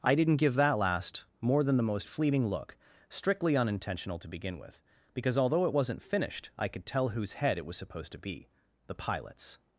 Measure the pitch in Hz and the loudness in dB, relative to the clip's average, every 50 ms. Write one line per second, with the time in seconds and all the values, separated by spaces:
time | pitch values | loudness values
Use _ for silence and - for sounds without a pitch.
0 | - 127 139 151 165 160 156 135 151 139 123 131 143 147 131 107 101 92 90 90 | 4 4 4 4 6 4 4 4 4 4 4 4 2 4 2 2 2 2 2 0
1 | 92 - - - - _ _ _ - 120 135 147 147 135 135 123 117 110 104 101 | -2 -4 -8 -10 -14 _ _ _ 0 2 2 4 4 4 4 2 2 2 0 -2
2 | - - - - 156 147 139 139 123 104 95 76 58 - - _ _ - - _ | -4 -6 -4 0 0 2 2 2 2 2 0 -2 -4 -10 -18 _ _ -20 -20 _
3 | _ _ - - - 196 196 - 170 165 147 135 120 110 104 98 - 104 92 87 | _ _ -10 -2 0 0 0 2 2 2 4 4 2 2 0 -2 -2 -4 -6 -4
4 | - 101 87 82 - 82 90 82 - 95 90 76 - - - - _ _ _ _ | -4 -6 -6 -6 -8 -10 -10 -6 -6 -6 -6 -8 -12 -16 -18 -20 _ _ _ _
5 | _ _ _ 131 117 131 117 135 131 123 143 175 185 151 107 143 131 127 110 - | _ _ _ -2 0 2 4 4 4 4 4 2 2 2 2 2 2 0 -2 -6
6 | - - - 202 131 - - - - - _ - 104 101 - 98 - - - 135 | -4 -2 0 0 0 -2 -4 -10 -14 -14 _ -4 -4 -4 -4 -6 -8 -4 -2 0
7 | 131 120 101 117 104 - - - 143 135 95 85 73 78 85 - 95 - - 80 | 0 0 0 -2 -4 -4 -4 0 0 0 0 0 -4 -6 -6 -6 -8 -6 -8 -10
8 | 78 - - 80 - 98 85 - - _ _ _ _ _ _ _ _ - 95 - | -8 -8 -12 -8 -6 -8 -8 -8 -12 _ _ _ _ _ _ _ _ -12 -10 -6
9 | - - 98 78 55 50 - - - - - - _ _ _ | -4 -2 -2 -2 -4 -10 -12 -12 -12 -12 -12 -14 _ _ _